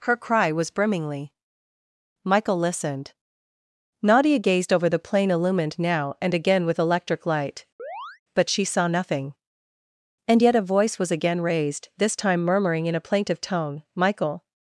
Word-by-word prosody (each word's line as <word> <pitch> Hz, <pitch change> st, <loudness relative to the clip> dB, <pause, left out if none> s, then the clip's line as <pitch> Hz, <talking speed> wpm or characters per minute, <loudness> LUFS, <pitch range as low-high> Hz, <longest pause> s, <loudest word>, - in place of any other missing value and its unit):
Her 240 Hz, 0 st, +2 dB
cry 225 Hz, -7 st, +1 dB
was 165 Hz, +1 st, -2 dB
brimmingly. 155 Hz, -9 st, -3 dB, 0.9 s
Michael 200 Hz, +1 st, +2 dB
listened. 160 Hz, -5 st, -4 dB, 0.9 s
Nadia 260 Hz, +7 st, +5 dB
gazed 185 Hz, -3 st, +1 dB
over 175 Hz, -1 st, +3 dB
the 170 Hz, -, +1 dB
plain 195 Hz, +3 st, 0 dB
illumined 175 Hz, -2 st, 0 dB
now 170 Hz, -5 st, -1 dB
and 185 Hz, -1 st, -2 dB
again 180 Hz, +1 st, +2 dB
with 165 Hz, +1 st, -1 dB
electric 175 Hz, +1 st, -1 dB
light, 150 Hz, -4 st, -3 dB, 0.7 s
but -, -, +2 dB
she 200 Hz, -, +2 dB
saw 180 Hz, -1 st, 0 dB
nothing. 170 Hz, -6 st, -3 dB, 0.9 s
And 230 Hz, 0 st, +6 dB
yet 240 Hz, 0 st, +6 dB
a 230 Hz, -, +4 dB
voice 200 Hz, +3 st, +1 dB
was 185 Hz, -1 st, -2 dB
again 170 Hz, +1 st, 0 dB
raised, 160 Hz, -4 st, -2 dB
this 210 Hz, +1 st, 0 dB
time 180 Hz, -4 st, +1 dB
murmuring 175 Hz, -3 st, +1 dB
in 165 Hz, 0 st, -1 dB
a -, -, -1 dB
plaintive 200 Hz, -2 st, -2 dB
tone, 155 Hz, -5 st, -5 dB
"Michael!" 180 Hz, -4 st, -1 dB
175 Hz, 150 wpm, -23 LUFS, 165-200 Hz, 0.9 s, And